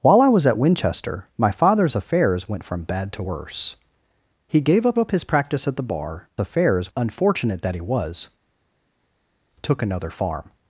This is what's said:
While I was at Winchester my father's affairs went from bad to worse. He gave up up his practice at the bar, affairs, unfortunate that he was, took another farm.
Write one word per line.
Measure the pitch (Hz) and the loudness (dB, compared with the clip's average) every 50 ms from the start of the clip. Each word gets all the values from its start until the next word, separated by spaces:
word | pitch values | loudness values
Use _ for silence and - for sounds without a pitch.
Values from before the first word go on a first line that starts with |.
| - | 6
While | 131 185 233 | 6 6 8
I | 269 269 | 6 6
was | 240 190 139 | 4 4 4
at | 131 113 | 4 2
Winchester | 107 127 165 185 - - 87 80 - - - - 98 - _ _ | 4 4 2 2 2 2 -2 -2 -2 -6 -8 -8 -8 -10 _ _
my | - 117 107 | 0 0 0
father's | - - 165 185 220 214 190 151 - | 2 4 4 4 4 4 2 0 0
affairs | 104 - - 165 180 160 101 90 90 - - | -4 -4 -2 0 0 2 2 0 -2 -4 -6
went | 90 87 - | -8 -10 -8
from | - - 87 | -8 -8 -8
bad | 82 - 92 92 98 101 - | -6 -4 -4 -4 -4 -6 -8
to | - | -8
worse. | 92 92 87 71 71 - - - - - - _ _ _ _ _ _ _ _ _ _ _ _ _ _ | -6 -6 -6 -8 -8 -10 -10 -8 -8 -8 -10 _ _ _ _ _ _ _ _ _ _ _ _ _ _
He | _ - 156 | _ 0 0
gave | 139 - 175 220 226 | 2 4 2 4 2
up | 247 233 | 2 0
up | 233 226 226 | 0 -2 0
his | - 175 - | -2 -4 -2
practice | - - 143 139 - - 135 - 143 | 0 0 0 0 0 -4 -4 -4 -4
at | 131 | -4
the | - 127 | -4 -6
bar, | 113 92 76 76 76 80 90 - _ _ - | -4 -6 -6 -6 -8 -8 -10 -14 _ _ -6
affairs, | 101 - - 165 185 147 98 90 90 - _ | -6 -2 0 0 2 2 2 0 -2 -4 _
unfortunate | 127 120 110 - - 180 202 185 - - 113 98 85 | -4 -4 -4 -2 0 0 0 0 0 -2 -4 -4 -2
that | - 92 90 | -4 -6 -6
he | 87 | -6
was, | 85 95 127 123 87 78 87 - - - _ _ _ _ _ _ _ _ _ _ _ _ _ _ _ _ _ _ _ _ _ _ _ _ _ _ | -6 -4 -4 -4 -4 -4 -8 -8 -10 -12 _ _ _ _ _ _ _ _ _ _ _ _ _ _ _ _ _ _ _ _ _ _ _ _ _ _
took | - - 143 - | -2 -2 -2 -2
another | 120 101 92 90 90 82 | 0 -4 -4 -4 -6 -10
farm. | - - 101 87 80 76 - - _ _ _ | -6 -6 -6 -6 -6 -8 -10 -16 _ _ _